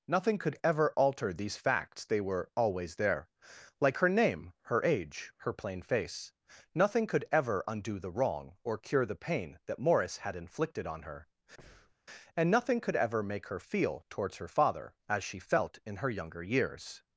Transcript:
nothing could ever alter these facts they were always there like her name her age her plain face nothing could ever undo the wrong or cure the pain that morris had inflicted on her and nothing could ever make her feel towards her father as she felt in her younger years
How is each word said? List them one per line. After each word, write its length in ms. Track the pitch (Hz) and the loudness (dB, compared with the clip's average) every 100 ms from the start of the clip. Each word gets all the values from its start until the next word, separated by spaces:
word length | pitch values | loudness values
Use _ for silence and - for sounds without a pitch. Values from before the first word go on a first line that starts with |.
| - | 0
nothing 320 | 175 202 208 | 0 2 0
could 180 | 165 139 | -2 2
ever 300 | 160 151 151 - | 2 4 2 4
alter 340 | 139 135 104 | 2 2 -4
these 260 | 90 104 - | -2 -6 -2
facts 480 | - 113 - - | 0 0 -2 -14
they 160 | - 107 | -2 0
were 280 | 98 92 85 - | 0 -2 -2 0
always 380 | 113 90 87 | 2 0 -6
there 340 | 82 104 78 - _ - - - _ | 0 2 2 -4 _ -20 -20 -20 _
like 180 | 139 - | 2 4
her 120 | 180 | 4
name 420 | 196 208 85 87 - | 6 4 0 -8 -18
her 220 | - 120 | -2 2
age 480 | - 127 80 - - _ | 2 0 -2 -10 -16 _
her 160 | - | -6
plain 300 | - 104 92 | -4 -6 -6
face 500 | - 120 85 - - _ _ - _ | 0 0 0 -8 -14 _ _ -20 _
nothing 320 | 156 202 233 | 0 2 2
could 180 | 220 156 - | 2 0 2
ever 320 | 156 123 95 - | 2 2 -2 -2
undo 320 | 110 110 101 | -4 -4 -4
the 100 | 92 | -4
wrong 480 | 90 127 73 69 90 | 0 0 0 -8 -8
or 160 | 120 107 | -6 -6
cure 260 | - 139 | 0 0
the 100 | 113 | 2
pain 440 | 98 - 156 90 - - | -4 -2 -4 -4 -12 -8
that 100 | - | -2
morris 400 | 139 147 92 - | 4 4 2 -4
had 180 | 104 | -6
inflicted 520 | 90 85 - 156 - 82 | -6 -10 -4 -4 -4 -8
on 160 | 78 | -8
her 240 | 76 71 - _ _ - - - _ _ - - - - | -10 -12 -14 _ _ -20 -20 -20 _ _ -20 -20 -8 0
and 140 | 165 | 4
nothing 300 | 226 240 240 | 4 2 0
could 160 | - 170 | 0 0
ever 260 | 113 110 | 0 0
make 240 | 101 101 - | -2 -6 -6
her 120 | 92 | -8
feel 460 | - 208 120 67 _ | -4 0 0 -2 _
towards 260 | - 95 - | -4 -4 -4
her 120 | 87 | -2
father 460 | - 143 82 58 _ - | 2 2 0 -12 _ -4
as 140 | 104 | -4
she 160 | - 98 | -4 -12
felt 400 | - 165 85 - - | 0 0 0 -8 -12
in 100 | 98 | -6
her 140 | 135 | -4
younger 320 | 98 82 82 | -4 -8 -10
years 600 | 90 131 87 65 - - _ | 0 2 2 -4 -14 -16 _